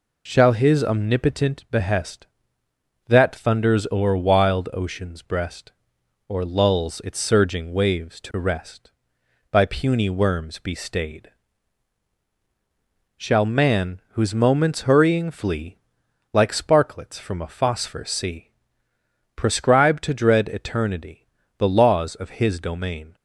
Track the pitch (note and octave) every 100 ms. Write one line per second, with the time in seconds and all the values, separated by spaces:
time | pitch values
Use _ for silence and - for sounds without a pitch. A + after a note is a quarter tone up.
0 | _ _ - - B2+ A2+ C#3 D3+ B2 A2
1 | G#2 A#2+ D3 - C#3+ C#3+ _ A2+ F#2+ G2+
2 | - - _ _ _ _ _ _ _ _
3 | - A#2+ C3 - A#2+ A2+ A2+ A2 G#2+ G2+
4 | G2+ F#2+ F2+ F#2+ G2 F#2 F2+ - F2+ -
5 | F2+ E2 _ F2+ F2 - _ _ _ _
6 | _ _ _ F#2+ F2 F#2 G2+ F#2 E2 -
7 | F#2+ - - A2 F#2+ F2+ E2+ F2+ G2+ F2+
8 | E2 - - F#2+ F#2 E2+ - - _ _
9 | _ _ _ _ _ G#2 G2 - C3 B2
10 | G2+ F#2 G2+ F2 D#2+ - - E2+ - F#2
11 | D#2 D2+ _ _ _ _ _ _ _ _
12 | _ _ _ _ _ _ _ _ _ _
13 | _ _ - A2+ G#2+ A#2+ C#3+ G#2 F#2 F#2
14 | _ - G#2+ A2 A#2+ C#3+ D#3+ D3+ - C#3
15 | D#3+ E3+ E3+ - G2+ D#2 E2 _ _ _
16 | _ _ _ G#2+ G#2+ - - D#3 C#3+ -
17 | - - - F#2 D#2+ - B2 A#2 - -
18 | - - F#2 E2 _ _ _ _ _ _
19 | _ _ _ - A2+ - - B2+ D3 D3+
20 | - C3+ A#2 A2 G#2 G2+ - A#2 A2 F2+
21 | E2 - _ _ _ _ G2+ G2 A#2+ F#2
22 | E2 - F#2+ - A#2 F2 E2+ E2+ F#2 D#2+
23 | D#2+ _